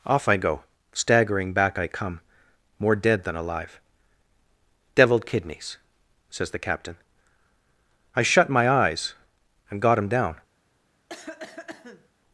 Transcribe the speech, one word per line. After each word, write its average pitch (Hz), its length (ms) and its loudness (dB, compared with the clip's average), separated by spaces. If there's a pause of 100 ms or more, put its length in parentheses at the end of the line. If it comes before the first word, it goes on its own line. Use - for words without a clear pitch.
Off 139 220 0
I 104 100 4
go, 87 240 -2 (320)
staggering 101 600 2
back 98 260 2
I 87 100 -2
come, 90 320 -8 (600)
more 107 160 2
dead 107 280 0
than 85 120 -6
alive. 82 440 -8 (1160)
'Deviled 120 300 4
kidneys,' - 520 -8 (520)
says - 220 -8
the 90 80 -8
captain. 85 380 -6 (1200)
I 120 80 4
shut - 260 4
my 123 200 2
eyes, 104 440 0 (560)
and 101 120 -6
got 117 180 4
'him 101 80 -2
down. 101 300 -2 (2000)